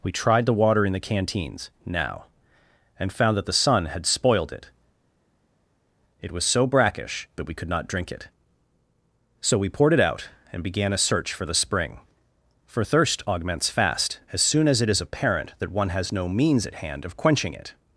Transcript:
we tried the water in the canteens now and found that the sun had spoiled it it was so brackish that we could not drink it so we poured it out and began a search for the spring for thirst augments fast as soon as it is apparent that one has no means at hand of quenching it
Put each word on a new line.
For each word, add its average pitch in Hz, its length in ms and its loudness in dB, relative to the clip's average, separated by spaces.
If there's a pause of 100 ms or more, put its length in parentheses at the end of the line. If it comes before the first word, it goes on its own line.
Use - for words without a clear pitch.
we 101 80 -4
tried 117 340 2
the 120 80 4
water 107 320 4
in 95 80 0
the 95 60 -2
canteens 92 680 -4 (160)
now 78 400 -4 (720)
and 98 140 -4
found 110 240 2
that 98 100 -2
the 87 80 -4
sun 107 320 4
had 80 200 -8
spoiled 101 480 2
it - 180 -16 (1500)
it 90 100 -10
was 87 120 -4
so 127 220 2
brackish 127 720 0
that 73 100 -6
we 80 80 -8
could 82 140 -6
not 85 180 -2
drink 90 240 -4
it - 180 -12 (1120)
so - 160 2
we 98 100 0
poured 147 240 4
it 151 80 6
out - 300 0 (240)
and 92 80 -6
began 98 320 0
a 95 40 0
search - 360 0
for - 100 -8
the 73 80 -6
spring 82 480 -2 (680)
for - 160 -2
thirst 147 460 2
augments 87 440 -2
fast - 500 0 (140)
as - 80 -2
soon 156 260 4
as 123 140 2
it 110 80 2
is 95 100 2
apparent - 600 -4
that 87 120 -6
one 98 160 0
has 90 240 -4
no 92 160 -2
means 120 380 2
at - 180 -10
hand 71 220 -8
of 90 100 -12
quenching 143 380 0
it - 200 -16 (220)